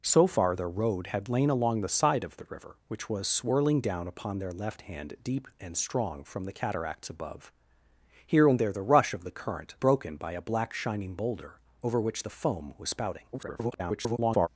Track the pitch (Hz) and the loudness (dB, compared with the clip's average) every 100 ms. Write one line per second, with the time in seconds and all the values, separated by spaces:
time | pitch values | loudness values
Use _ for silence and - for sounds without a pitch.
0 | - 160 180 - 90 90 87 90 113 92 | 6 6 6 4 2 2 -4 0 0 0
1 | 90 104 98 123 143 131 117 113 98 - | -4 -4 0 2 2 4 2 2 0 2
2 | 151 143 82 - - 82 - - _ 107 | 2 2 -4 -12 -14 -14 -14 -20 _ -10
3 | - 104 98 - - 135 147 147 113 87 | -4 -4 -2 -2 2 2 4 4 2 -2
4 | 90 - 107 98 95 87 107 - - 80 | -4 -6 -6 -4 -4 -4 -6 -6 -12 -10
5 | 73 - - 131 131 _ 92 85 - 131 | -10 -10 -4 -4 -6 _ -8 -6 -2 -2
6 | 104 73 69 101 95 - 110 92 80 76 | -2 -6 -10 -8 -8 -4 -4 -2 -4 -6
7 | - 80 78 - - _ _ _ _ _ | -12 -10 -10 -10 -18 _ _ _ _ _
8 | _ - - 156 151 123 110 98 101 143 | _ -20 2 6 8 6 2 0 6 6
9 | - 87 87 - - 80 78 - 131 135 | 6 -4 -8 -8 -6 -6 -8 2 4 4
10 | 85 76 82 87 85 110 117 - 120 104 | 0 -8 -6 -6 -2 -2 -2 -4 -4 -4
11 | 95 92 113 110 76 - _ _ 120 117 | -6 -4 -4 -4 -12 -18 _ _ -2 0
12 | 110 - 101 - 156 92 73 - 80 - | 0 -4 -10 -4 -2 -2 -8 -10 -8 -4
13 | 107 85 - 131 92 82 117 - 90 - | -4 -6 -10 -12 -10 -6 -6 -4 -4 -4
14 | 113 117 117 107 85 | -2 0 2 4 2